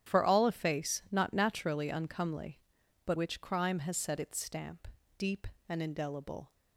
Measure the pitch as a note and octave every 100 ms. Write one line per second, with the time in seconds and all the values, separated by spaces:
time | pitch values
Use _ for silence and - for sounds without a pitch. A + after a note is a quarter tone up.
0 | - F#3+ - G3+ A#3 - E3+ D3 - -
1 | - G3 F#3 G3 G#3+ - E3 D3 D3 D#3+
2 | D#3+ - E3+ D3+ D3+ C#3+ _ _ _ _
3 | - E3 E3 - - F#3 F3+ F#3 D3+ F3
4 | - D3+ - - - D#3 D#3 E3+ - -
5 | _ _ G3 G3 - - - E3 D#3 D3+
6 | D3 C#3+ C#3+ - C3+ _ _